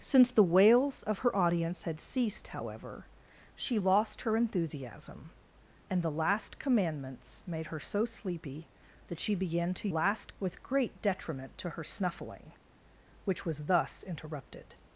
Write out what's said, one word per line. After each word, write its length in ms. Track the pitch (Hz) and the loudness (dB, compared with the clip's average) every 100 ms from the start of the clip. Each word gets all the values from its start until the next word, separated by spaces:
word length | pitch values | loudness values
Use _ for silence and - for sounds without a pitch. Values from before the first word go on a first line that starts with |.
Since 280 | - 262 247 | 6 6 8
the 120 | - | 6
wails 600 | 180 175 208 240 277 - | 6 8 8 8 4 -2
of 160 | - 214 | -4 0
her 160 | 247 | 0
audience 480 | 202 175 170 165 185 | 2 2 2 -2 -4
had 180 | 165 160 | -6 -4
ceased, 460 | - 262 226 - - | -2 0 -2 -4 -8
however, 600 | 143 110 110 117 - - - - - - | -8 -6 -8 -10 -12 -14 -20 -20 -20 -20
she 240 | - - | -10 -2
lost 460 | 226 185 190 226 - | 2 4 4 2 -4
her 160 | 233 220 | 0 2
enthusiasm, 960 | 233 180 165 139 123 - - 143 151 - - - - - - | 2 0 -2 -4 -10 -10 -14 -14 -16 -20 -20 -20 -20 -20 -2
and 120 | 180 | 0
the 80 | 160 | 2
last 460 | 151 160 214 - - | 0 0 0 -4 -6
commandments 840 | 277 240 175 151 135 131 - - | 2 4 2 -2 -8 -10 -14 -14
made 220 | - 165 160 | -6 -6 -4
her 140 | 156 | -8
so 240 | - 202 | -4 -2
sleepy 640 | 233 - 196 170 139 143 160 - - - - | -2 -4 -6 -6 -6 -10 -12 -20 -20 -20 -10
that 100 | 170 | -6
she 160 | - | -2
began 380 | 190 180 170 170 | 0 0 0 0
to 160 | 185 208 | -2 -2
last, 460 | 156 175 214 - - | 0 0 -2 -10 -4
with 220 | 185 - | -4 -4
great 380 | - 269 254 - | -2 0 0 0
detriment 560 | 202 185 - 135 131 - | -2 -2 -4 -6 -8 -8
to 100 | 175 | -8
her 140 | 165 | -6
snuffling, 720 | 151 - 196 - 110 101 156 - _ - - - - - | -8 -4 -4 -4 -12 -12 -16 -20 _ -20 -20 -20 -20 -6
which 220 | - 180 | -2 -2
was 220 | 175 147 147 | -2 -4 2
thus 360 | 180 135 - | 2 2 -8
interrupted. 720 | 196 160 156 147 - - - - - | -8 -8 -6 -8 -10 -16 -16 -20 -20